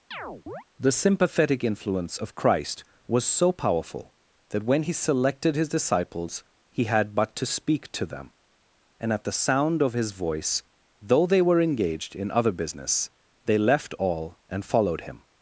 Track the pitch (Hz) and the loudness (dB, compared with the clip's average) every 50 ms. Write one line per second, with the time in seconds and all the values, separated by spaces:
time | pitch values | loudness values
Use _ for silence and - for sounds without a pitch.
0 | _ _ - - - 906 294 214 _ 320 453 698 - _ _ - 120 135 127 - | _ _ -14 -12 -12 -12 -12 -12 _ -12 -12 -12 -14 _ _ 0 0 0 0 4
1 | - 202 196 - 185 165 - - 156 139 143 127 - 113 104 - - 107 95 92 | 4 2 4 4 2 2 4 2 4 4 2 0 0 -2 -2 -2 -2 -2 -2 -2
2 | 87 80 - - 110 - - - - 127 98 80 73 - - - - _ _ _ | -2 -4 -6 -8 -10 -10 -8 2 2 4 4 2 -2 -6 -10 -12 -14 _ _ _
3 | _ - 113 123 120 - - - 175 180 180 - - 110 87 82 80 - - 62 | _ 0 0 0 2 0 0 2 2 2 2 2 0 2 2 0 -2 -4 -12 -12
4 | 65 - _ _ _ _ _ _ _ _ - 104 107 117 135 151 156 160 165 - | -12 -14 _ _ _ _ _ _ _ _ -4 -2 2 2 2 2 2 -2 -4 -2
5 | - - 139 127 127 135 135 _ - 165 147 151 160 156 - 160 - - - 90 | 0 0 2 2 2 0 0 _ 0 0 0 0 -2 0 -2 -4 0 0 0 0
6 | 90 _ - 87 85 85 - - _ _ _ _ _ _ _ - 123 107 113 110 | 0 _ -6 -8 -8 -6 -8 -14 _ _ _ _ _ _ _ -2 0 2 2 2
7 | 104 104 104 107 110 - _ - 131 - - - _ - 156 143 - - - - | 2 2 0 0 0 0 _ -6 -6 -4 -6 -4 _ 0 -2 -2 -2 -10 -8 -8
8 | 104 80 71 69 67 64 _ _ _ _ _ _ _ _ _ _ _ _ _ _ | -6 -6 -6 -12 -14 -16 _ _ _ _ _ _ _ _ _ _ _ _ _ _
9 | 113 113 110 104 _ 104 - - - - 131 135 147 160 165 156 147 127 113 120 | -2 -2 -2 -2 _ -4 -4 -2 0 0 2 2 2 0 2 0 0 0 0 -2
10 | 117 104 98 92 90 82 78 78 78 - - - _ _ _ _ _ _ _ _ | -4 -4 -4 -4 -4 -2 -2 -2 -4 -4 -6 -6 _ _ _ _ _ _ _ _
11 | 107 101 120 143 175 175 190 190 180 175 175 170 165 165 147 113 98 82 80 78 | 0 2 4 4 4 4 4 4 4 4 4 4 4 2 2 0 0 0 0 -4
12 | - - - 78 - 101 - 117 113 117 92 85 85 78 - 76 67 - - - | -8 -10 -6 -6 -6 0 0 2 2 2 0 0 -6 -6 -6 -10 -6 -4 -4 -4
13 | - - _ _ _ _ _ _ _ - 107 107 107 113 139 147 - - - - | -4 -6 _ _ _ _ _ _ _ 0 2 2 4 4 2 2 0 -10 -4 -2
14 | 95 92 85 80 80 82 87 _ _ _ 92 101 98 - - 117 107 92 82 76 | -2 -2 0 -2 -6 -10 -12 _ _ _ -8 -8 -4 0 2 2 2 2 0 -4
15 | - 71 64 58 _ _ _ _ | -6 -12 -14 -16 _ _ _ _